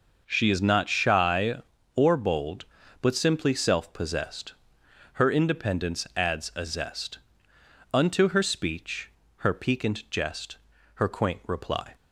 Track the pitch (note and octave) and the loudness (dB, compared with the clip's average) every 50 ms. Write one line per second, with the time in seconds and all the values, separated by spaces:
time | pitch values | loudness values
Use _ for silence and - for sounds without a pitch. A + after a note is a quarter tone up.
0 | _ _ _ _ _ _ - - A#2 G#2+ G2 F2 G2 G2+ G#2 G#2 F2+ - - - | _ _ _ _ _ _ -2 2 2 2 2 4 4 4 4 2 2 0 -2 0
1 | - B2 G#2 F#2+ F2+ F2 F2 F#2 G2+ A2+ A#2+ - - _ _ _ _ _ _ B2 | 2 4 4 4 4 2 2 0 0 -2 -4 -6 -12 _ _ _ _ _ _ 4
2 | C3+ E3 F3 C#3+ G#2 F#2+ E2+ D2+ C#2+ D2+ F2+ - - _ _ _ - - - _ | 4 4 4 2 2 0 0 0 -2 -6 -8 -10 -16 _ _ _ -20 -20 -12 _
3 | - B2 B2 - - D#3+ D#3+ D#3 - C#3+ C3 - - - F#2+ E2+ - - _ - | 0 0 0 2 2 2 0 2 2 0 0 2 2 2 2 2 0 -6 _ -6
4 | F2 D#2+ E2+ C#2+ - - - - - - - _ _ _ _ _ _ _ _ - | -6 -4 -4 -4 -6 -6 -10 -14 -14 -14 -18 _ _ _ _ _ _ _ _ -20
5 | - - _ - B2+ C3 - D3+ D#3+ E3 D#3+ D#3+ - G#2+ F#2 E2+ F2 F2 E2+ - | -20 -20 _ 2 2 4 4 2 2 2 0 -2 -2 -2 -2 0 -2 -2 -4 -6
6 | - - _ F#2 F2+ E2+ E2 D#2 - - - F2 E2 D#2 D#2 E2 D2+ - - - | -8 -6 _ -2 0 0 -2 -4 -8 -10 -10 -10 -8 -8 -6 -8 -8 -8 -8 -12
7 | - - - - _ _ _ _ _ _ _ _ _ _ - _ - _ - B2+ | -12 -12 -14 -16 _ _ _ _ _ _ _ _ _ _ -20 _ -10 _ 0 2
8 | D3+ F3 - - F#3+ F#3+ F#3+ - - - - - - E2+ E2 E2+ _ - - - | 2 2 4 2 2 4 4 0 0 0 -4 -4 -4 -4 -4 -6 _ -10 -10 -10
9 | - - _ _ _ _ _ _ - G#2+ F2+ - - - B2+ B2 - A2 G#2 - | -10 -14 _ _ _ _ _ _ 0 0 0 2 0 -2 -2 0 0 -2 -2 -4
10 | - _ - - D#2 D2+ - - - - - _ _ _ _ _ _ _ _ - | -6 _ -4 -4 -4 -4 -6 -10 -12 -14 -16 _ _ _ _ _ _ _ _ -2
11 | G#2+ G2 - - A2 F#2+ F2 - - - F2+ E2 - - E2+ - - - - _ | -2 -2 0 0 0 0 0 -4 -6 -6 -6 -6 -4 -4 -4 -4 -4 -8 -20 _
12 | _ _ | _ _